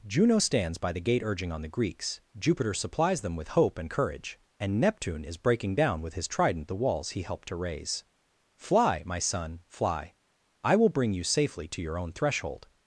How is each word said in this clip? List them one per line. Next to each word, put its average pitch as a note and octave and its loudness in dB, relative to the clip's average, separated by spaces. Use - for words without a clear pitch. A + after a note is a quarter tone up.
Juno G#3 6
stands F2 2
by F2+ -2
the F2 -2
gate A#2 2
urging F#2 -2
on D#2 -4
the D#2+ -6
Greeks, - -4
Jupiter A2+ 0
supplies D#3+ 0
them E2+ -4
with D#2 -8
hope B2 4
and E2 -8
courage, - -4
and G2+ 0
Neptune E2 0
is E2+ -8
breaking G#2 2
down G#2 2
with D#2+ -8
his E2+ -6
trident F#2 0
the F#2+ -4
walls G2 -2
he F#2+ -6
helped - -8
to F2+ -6
raise. E2+ -6
Fly, E3+ 2
my F2 -4
son, E2+ -4
fly. E2 -4
I C3 4
will A3 6
bring A#2+ 2
you F2+ -2
safely C3+ 0
to - -8
your D#2+ -4
own E2+ -4
threshold." - -4